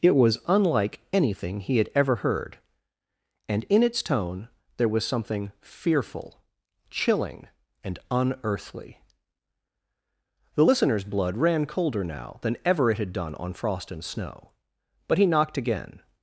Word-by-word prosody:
It 175 -2 +7
was 115 -4 +5
unlike 170 - +3
anything 105 - 0
he 120 +6 0
had 110 - +2
ever 135 -3 +4
heard; - - -2 0.9
and 105 +1 -1
in 210 +4 +6
its 240 -1 +2
tone 100 - -3 0.3
there 120 -2 +3
was 110 0 0
something 110 -4 -3
fearful, 155 -8 -3 0.5
chilling, - - -1 0.4
and 90 -2 -6
unearthly. 125 -5 -3 1.5
The 150 - +6
listener's 145 - +4
blood 100 -1 -2
ran 160 +1 +3
colder 150 - -1
now 80 -4 -9
than 115 +1 -1
ever 150 -10 +4
it 110 - -1
had 100 -5 -4
done 80 -5 -5
on 90 +5 -7
frost 95 -2 -4
and 85 -3 -9
snow, - - -8 0.6
but - - +3
he 200 0 +6
knocked 155 -2 +2
again. 115 -7 -3
115 Hz, 140 wpm, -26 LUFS, 100-150 Hz, 1.5 s, It